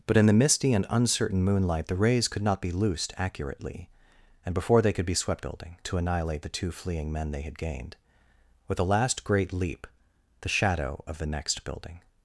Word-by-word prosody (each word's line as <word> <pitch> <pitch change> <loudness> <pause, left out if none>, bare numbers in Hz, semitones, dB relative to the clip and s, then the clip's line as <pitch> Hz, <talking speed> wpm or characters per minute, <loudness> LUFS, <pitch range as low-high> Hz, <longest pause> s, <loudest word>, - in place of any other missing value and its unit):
But 110 - +4
in 110 - +8
the 110 - +8
misty 135 +3 +6
and 100 -4 +2
uncertain 110 -5 +2
moonlight 90 -5 +1
the 90 - -2
rays 115 +4 +4
could 105 - -6
not 100 -2 0
be 90 - -4
loosed 95 -1 -1
accurately, 75 -7 -7 0.6
and 90 - -5
before 115 +5 +5
they 105 -3 +2
could 95 - -3
be 90 - -2
swept - - -1
building 85 +1 -12
to 95 - -4
annihilate 85 -4 -2
the - - -9
two - - -4
fleeing 80 -4 -6
men 75 -1 -5
they 70 -1 -6
had 75 - -11
gained, 80 -4 -8 0.7
with 95 0 -4
a - - +3
last 105 +8 +1
great 95 -3 +1
leap, 90 -1 -5 0.5
the - - -7
shadow - - 0
of 80 0 -10
the 80 - -5
next 75 -1 -3
building. 85 +1 -12
95 Hz, 200 wpm, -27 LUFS, 85-105 Hz, 0.7 s, in